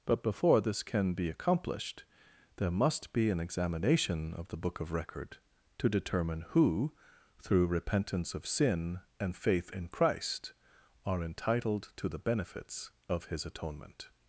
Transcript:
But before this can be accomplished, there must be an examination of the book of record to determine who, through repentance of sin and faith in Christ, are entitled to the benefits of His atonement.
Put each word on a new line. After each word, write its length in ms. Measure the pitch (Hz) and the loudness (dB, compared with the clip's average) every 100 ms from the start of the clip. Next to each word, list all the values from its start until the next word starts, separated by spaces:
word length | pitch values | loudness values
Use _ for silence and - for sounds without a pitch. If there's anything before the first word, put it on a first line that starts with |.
But 180 | - 120 | 2 2
before 380 | 113 - 170 123 | 2 2 6 6
this 220 | 104 101 | 4 -2
can 300 | - 107 95 | 0 2 2
be 160 | 87 85 | 2 -2
accomplished, 760 | 80 - 175 - - - - - _ - - _ - | 0 0 2 0 -6 -6 -12 -20 _ -20 -20 _ -2
there 160 | 92 | 0
must 400 | 87 143 - - | 2 2 0 -4
be 180 | 117 110 | 0 2
an 100 | 87 | 2
examination 960 | 85 - 87 82 101 160 - 80 80 | -2 -2 -2 2 2 2 2 -2 -2
of 160 | 82 85 | -6 -8
the 80 | 82 | -4
book 220 | 90 - | -4 -4
of 120 | 82 | -4
record 460 | 82 80 71 71 - _ _ _ - | -4 -4 -10 -12 -14 _ _ _ -2
to 120 | 120 | 0
determine 520 | 101 - 92 82 80 82 | 0 0 -2 -2 -4 0
who, 440 | 165 135 82 151 _ - - _ _ | 4 4 4 -2 _ -20 -20 _ _
through 300 | - 95 87 | 2 4 4
repentance 680 | 87 - 101 101 90 85 | 2 2 0 0 -2 -4
of 120 | - - | -6 -6
sin 540 | - 143 87 82 87 - _ | 2 2 2 -2 -6 -10 _
and 160 | 95 85 | -6 0
faith 340 | - 90 - | 2 2 0
in 160 | 98 85 | -8 -8
Christ, 680 | - 165 - - - - - _ - _ _ - | 2 2 2 -6 -8 -12 -20 _ -20 _ _ -4
are 180 | 92 | -2
entitled 680 | 82 82 - 120 117 104 - - | -2 -4 0 0 0 -2 -4 -6
to 120 | 90 | -6
the 80 | 78 | -2
benefits 760 | - 117 87 - - - - _ - | -2 -2 -2 -10 -10 -12 -12 _ -4
of 180 | 87 - | -4 -2
His 200 | 80 82 | -6 -6
atonement. 640 | - 80 73 - - - _ | -6 -6 -6 -12 -18 -20 _